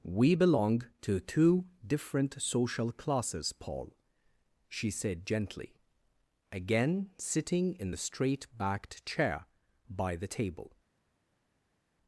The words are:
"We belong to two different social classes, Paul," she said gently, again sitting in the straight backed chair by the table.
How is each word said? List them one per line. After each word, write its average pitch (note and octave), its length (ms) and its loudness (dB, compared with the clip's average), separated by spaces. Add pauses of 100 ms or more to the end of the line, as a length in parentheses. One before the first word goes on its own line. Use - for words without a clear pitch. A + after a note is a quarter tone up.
"We G#2+ 300 4
belong B2 540 4 (160)
to F#2+ 180 0
two F3 460 4 (200)
different C#3 560 -2
social A#2+ 520 0
classes, A#2+ 580 -2
Paul," - 420 -8 (760)
she - 200 -4
said F#2+ 360 -4
gently, - 480 -2 (800)
again A#2+ 640 0
sitting F3 560 -2
in F#2 180 -6
the - 80 -4
straight - 480 -2 (100)
backed G2 520 -4
chair G2 400 -2 (420)
by F#2 260 -2
the F#2+ 120 -8
table. - 480 -6 (1300)